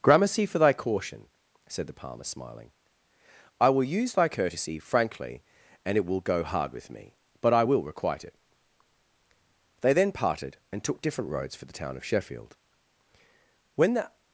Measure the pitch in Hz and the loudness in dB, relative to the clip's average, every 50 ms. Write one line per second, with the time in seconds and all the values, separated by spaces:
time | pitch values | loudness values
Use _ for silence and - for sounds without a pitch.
0 | - 143 143 165 202 196 - - 208 - - 170 156 147 135 - - 120 107 95 | 8 8 8 8 6 2 0 -2 -4 -2 2 4 4 4 4 2 -2 -2 -2 -2
1 | - - - 53 52 _ _ _ _ _ _ _ _ _ - - 82 67 65 - | -4 -6 -12 -14 -20 _ _ _ _ _ _ _ _ _ -8 -8 -8 -8 -10 -14
2 | - 65 62 58 - - - - 62 60 55 57 57 62 _ _ _ _ _ _ | -12 -12 -12 -10 -12 -12 -10 -10 -12 -14 -14 -16 -18 -20 _ _ _ _ _ _
3 | _ _ _ _ _ _ - - - _ _ _ 120 131 135 135 131 131 160 208 | _ _ _ _ _ _ -20 -20 -20 _ _ _ 4 6 6 4 2 0 -2 -2
4 | 247 240 - 190 170 156 - - 95 87 82 82 - - 80 78 - - - 120 | -2 0 2 2 2 2 2 0 -2 -2 -2 -6 -8 -8 -8 -10 -6 0 2 2
5 | 117 110 - - 67 60 60 62 _ _ _ _ _ _ - _ _ 92 101 107 | 2 2 -4 -10 -12 -12 -12 -14 _ _ _ _ _ _ -20 _ _ 0 0 0
6 | 92 87 95 95 90 - 90 85 82 73 87 85 71 65 60 60 - - 62 53 | 0 0 -2 -2 0 0 0 0 -2 -2 -2 -4 -4 -4 -8 -12 -14 -14 -16 -18
7 | 50 - _ _ _ _ _ _ - 117 117 117 113 120 139 110 73 73 - - | -18 -20 _ _ _ _ _ _ 2 4 4 4 4 4 2 0 0 -4 -8 -4
8 | - 87 71 71 - 87 _ _ _ _ _ _ _ _ _ _ _ _ _ _ | -4 -4 -4 -4 -10 -18 _ _ _ _ _ _ _ _ _ _ _ _ _ _
9 | _ _ _ _ _ _ _ _ _ _ _ _ _ _ _ _ - 127 139 165 | _ _ _ _ _ _ _ _ _ _ _ _ _ _ _ _ 2 4 4 4
10 | 196 202 190 - 120 87 76 - 71 67 - _ _ _ - 104 - - - - | 2 2 0 -2 -2 -2 -2 -2 -8 -12 -14 _ _ _ -10 -6 -4 -6 -6 -4
11 | - 156 - - 107 76 73 67 67 65 - - - - - - 82 67 65 64 | -4 -6 -4 -4 -6 -6 -6 -6 -6 -8 -10 -16 -18 -18 -12 -10 -10 -8 -8 -10
12 | - - 113 101 - - 64 58 53 - - _ _ _ _ _ _ _ _ _ | -4 -2 -2 -2 -2 -4 -14 -14 -14 -18 -20 _ _ _ _ _ _ _ _ _
13 | _ _ _ _ _ _ _ _ _ _ _ _ _ _ _ - 156 202 247 233 | _ _ _ _ _ _ _ _ _ _ _ _ _ _ _ 2 2 4 2 -2
14 | - - _ _ _ _ | -4 -6 _ _ _ _